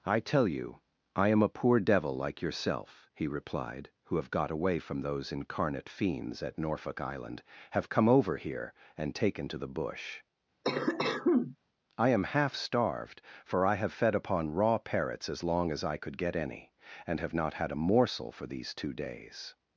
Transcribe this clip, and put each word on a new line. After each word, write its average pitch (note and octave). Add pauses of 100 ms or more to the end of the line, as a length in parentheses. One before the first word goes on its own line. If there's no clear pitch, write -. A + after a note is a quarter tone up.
"I G#2
tell B2+
you B1+ (360)
I G2
am G#2+
a G2+
poor A#2+
devil E2+
like C#2
yourself," D2
he D#2+
replied, C#2 (140)
"who -
have D2
got D#2
away D#2+
from C#2+
those C#2+
incarnate C#2+
fiends A#1+
at C2+
Norfolk D#2
Island, C2 (280)
have -
come A2+
over A2
here, B1 (240)
and D2+
taken F#2
to D#2
the C#2
bush. - (1700)
I A#2
am G#2
half C#3+
starved, D#2 (240)
for F#2
I G2+
have F#2+
fed A2
upon E2
raw G#2+
parrots C#2
as E2
long E2+
as D2+
I D2+
could -
get F2
any, C2+ (340)
and E2
have D#2+
not D#2+
had D2+
a C#2+
morsel E2
for -
these B1
two D2
days." A#1 (220)